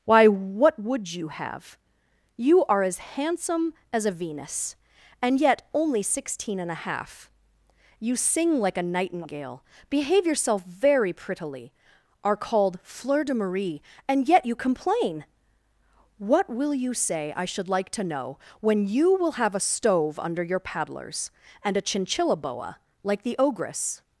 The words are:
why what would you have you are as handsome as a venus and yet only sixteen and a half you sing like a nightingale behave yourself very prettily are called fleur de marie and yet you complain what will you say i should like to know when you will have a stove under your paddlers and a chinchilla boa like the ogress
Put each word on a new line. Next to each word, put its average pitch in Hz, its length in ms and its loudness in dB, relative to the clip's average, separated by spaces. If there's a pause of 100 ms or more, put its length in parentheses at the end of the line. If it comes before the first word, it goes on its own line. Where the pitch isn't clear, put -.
why 220 220 8
what 202 520 2
would 208 340 -4
you 170 160 -8
have - 480 -12 (600)
you 311 280 6
are 196 160 4
as 190 160 0
handsome 330 760 -2 (200)
as 220 120 -2
a 208 60 2
venus 160 640 -8 (460)
and 262 180 2
yet 277 220 4 (120)
only 285 280 0
sixteen - 580 -6
and 170 120 -6
a 160 100 -8
half - 480 -8 (720)
you 233 160 -2
sing 320 440 2
like 190 200 0
a 180 40 -2
nightingale 165 800 -6 (280)
behave 302 340 2
yourself 233 400 0
very 202 480 0
prettily 147 580 -10 (520)
are 208 120 2
called 196 460 0
fleur 277 420 -2
de 269 120 -2
marie 190 440 -2 (280)
and 269 200 2
yet 339 160 8
you 233 120 -2
complain 254 680 -2 (960)
what 247 320 2
will 285 240 -2
you 254 220 -2
say 151 400 -4
i 185 100 -2
should 185 240 -6
like 190 220 -2
to 214 120 -6
know 139 360 -6 (200)
when 208 280 2
you 294 260 4
will 349 200 2
have 220 200 0
a 202 60 -2
stove 165 580 0
under 170 240 -4
your 180 180 -2
paddlers 135 680 -8 (340)
and 196 140 0
a 196 40 2
chinchilla 208 560 0
boa 123 420 -10 (240)
like 202 180 -2
the 240 160 -4
ogress 208 640 -2 (180)